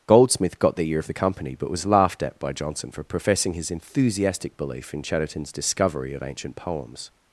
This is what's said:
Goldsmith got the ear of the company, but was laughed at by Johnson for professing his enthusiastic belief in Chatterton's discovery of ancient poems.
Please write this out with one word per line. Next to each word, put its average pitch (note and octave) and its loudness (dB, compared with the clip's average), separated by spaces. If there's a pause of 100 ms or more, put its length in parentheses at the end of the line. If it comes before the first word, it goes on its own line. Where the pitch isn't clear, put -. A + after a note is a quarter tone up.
Goldsmith A2 6
got - 4
the E2 -2
ear D#2 0
of D2+ -6
the - -10
company, D#2+ -2
but - -6
was F2 -6
laughed G2 4
at C#2+ -6
by C#2 -4
Johnson D2+ -8
for - -10
professing F2+ 0
his E2+ -6
enthusiastic G2 -2
belief C2 -8
in D2 -6
Chatterton's D#2 -4
discovery D2 -2
of C2 -8
ancient C2+ -10
poems. C2+ -10 (220)